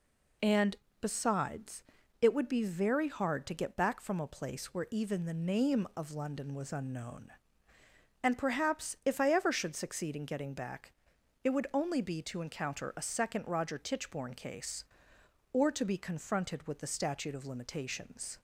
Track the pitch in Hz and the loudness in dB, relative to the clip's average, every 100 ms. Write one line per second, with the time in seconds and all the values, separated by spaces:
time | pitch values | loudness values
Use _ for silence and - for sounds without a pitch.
0 | _ _ _ _ 214 208 202 - _ _ | _ _ _ _ 6 6 6 2 _ _
1 | 208 - 233 196 131 - - - - _ | -4 0 2 2 2 -4 -12 -16 -16 _
2 | _ _ 226 254 254 247 208 170 202 277 | _ _ 6 6 2 0 0 2 4 4
3 | 311 - 180 143 - 160 - - 185 - | 2 0 0 0 -2 -4 -4 2 2 2
4 | - 185 147 - 135 131 - 185 - 220 | -4 -2 -4 -6 -6 -6 -6 -6 -2 -2
5 | 214 196 165 165 170 202 277 262 185 - | 0 -2 -2 -2 0 2 4 4 0 -4
6 | 151 151 147 143 139 139 139 147 131 127 | -6 -6 -6 -6 -6 -6 -4 -4 -4 -6
7 | 120 120 110 - _ _ _ - - - | -8 -12 -16 -20 _ _ _ -20 -20 -20
8 | _ _ 254 247 269 247 311 311 - - | _ _ 2 2 2 4 2 0 -4 0
9 | 277 254 277 339 370 247 165 - 165 - | 2 4 6 6 4 2 -2 -4 -6 -2
10 | 160 147 143 147 139 135 123 127 - _ | -2 -4 -4 -4 -4 -4 -6 -8 -14 _
11 | _ _ _ _ 262 269 277 277 339 320 | _ _ _ _ 2 2 2 0 2 0
12 | 185 165 - 175 160 - 151 139 139 - | 0 -4 -4 -6 -6 -4 -4 -2 -6 -6
13 | - - 226 214 - 170 165 147 - 262 | -6 -2 0 -2 -2 -2 -2 -4 -4 -4
14 | - 156 123 123 123 101 - - - _ | -4 -6 -6 -8 -10 -8 -8 -10 -12 _
15 | - - - _ _ 254 294 294 202 185 | -20 -20 -20 _ _ 4 4 2 -2 -2
16 | - 165 - - 180 147 - 147 147 - | -2 -6 -2 -2 -2 -6 -6 -6 -6 -2
17 | 165 139 156 139 135 127 123 160 127 - | -2 -2 -6 -6 -6 -8 -6 -6 -6 -8
18 | - - - - | -10 -10 -10 -8